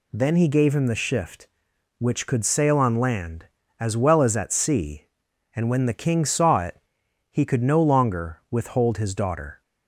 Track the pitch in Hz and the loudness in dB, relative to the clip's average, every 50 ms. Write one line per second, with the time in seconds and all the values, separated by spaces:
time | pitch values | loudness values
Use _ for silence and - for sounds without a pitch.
0 | _ _ - 104 127 143 165 175 175 151 135 151 147 147 139 147 135 123 110 - | _ _ -4 -2 -2 2 4 4 2 4 4 4 4 4 2 2 0 0 -2 -2
1 | - - 139 113 85 - - _ - _ _ _ _ _ _ _ _ _ _ _ | -4 -4 -4 -4 -4 -6 -14 _ -20 _ _ _ _ _ _ _ _ _ _ _
2 | 117 120 120 - - - 135 117 104 - - - 147 147 147 147 135 120 113 117 | -4 -2 -2 -4 -4 -4 -2 -2 -2 -2 0 0 2 2 4 2 2 2 2 0
3 | 123 127 120 98 85 82 82 85 - _ _ _ _ _ _ _ 117 113 104 117 | 0 0 -2 -4 -6 -8 -12 -14 -16 _ _ _ _ _ _ _ -6 -4 -2 0
4 | 123 147 165 160 139 117 104 113 87 - - - - - 151 107 78 73 73 - | 4 4 4 4 4 2 0 -2 -4 -4 -4 -4 -2 0 0 0 -2 -4 -10 -14
5 | _ _ _ _ _ _ _ _ _ _ _ 107 113 117 123 131 131 120 110 - | _ _ _ _ _ _ _ _ _ _ _ -4 -4 -2 0 0 0 -2 -4 -2
6 | - 165 170 165 151 135 - - 170 165 143 98 87 87 - _ _ _ _ _ | -2 -2 0 0 0 -2 0 2 2 4 4 2 0 -4 -10 _ _ _ _ _
7 | _ _ _ _ _ _ _ 147 143 - 139 120 120 131 151 165 165 151 135 131 | _ _ _ _ _ _ _ -2 -2 0 0 0 0 2 2 2 4 4 4 4
8 | 123 113 90 85 85 82 80 _ _ _ 123 117 - - - 127 120 120 110 107 | 2 2 -2 -4 -6 -8 -12 _ _ _ -4 -4 -4 -2 -2 0 0 0 0 -2
9 | 110 95 95 113 104 92 85 73 71 71 - _ _ _ _ _ _ | -4 -4 -4 -4 -4 -4 -4 -8 -10 -14 -16 _ _ _ _ _ _